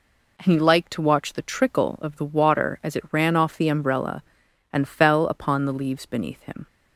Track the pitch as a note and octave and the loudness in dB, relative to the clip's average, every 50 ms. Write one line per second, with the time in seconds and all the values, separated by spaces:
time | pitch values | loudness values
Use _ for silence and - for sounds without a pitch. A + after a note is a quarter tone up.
0 | _ _ _ _ _ _ _ - - F#3 F3 D#3 D#3 D#3+ E3 F3 - _ - - | _ _ _ _ _ _ _ -2 2 2 2 4 4 4 4 4 2 _ -8 -2
1 | D#3 D3+ D3+ C#3+ - - - - - - - - C4 B3+ - - G2+ C2 - - | 0 2 2 2 0 -6 -10 -10 -10 -10 -2 -2 -2 0 2 0 0 0 -4 -8
2 | - D3+ D3 - D3+ D3 D3+ D3+ D3+ D#3 D3+ - - D3 - - - D#3 - - | -10 -10 -8 -8 -10 -4 0 2 4 4 4 2 0 -4 -4 -6 -10 -8 -6 -8
3 | - - - D#3 D#3+ E3 E3+ E3 D#3+ D#3 - - E3 D#3 D3 D3+ C#3+ C3+ C3 C3 | -8 -4 -2 0 0 2 2 2 0 0 0 -2 0 0 0 0 0 0 -2 -2
4 | - - - D3+ _ _ _ _ _ _ _ _ _ _ - C#3+ C#3 - - - | -2 -4 -8 -10 _ _ _ _ _ _ _ _ _ _ -4 -4 -4 -4 2 4
5 | D#3+ D3+ D3+ D#3 D#3+ - - _ - - C#3+ C#3 C#3 C#3 C3+ C3+ C#3 C3 C3 C3 | 4 4 6 4 2 -2 -4 _ -2 -2 -2 0 -2 -4 -4 -4 -6 -6 -6 -8
6 | - _ - A#2+ F2+ - - _ _ - - - - _ _ _ _ _ _ | -8 _ -6 -6 -6 -6 -10 _ _ -16 -16 -16 -16 _ _ _ _ _ _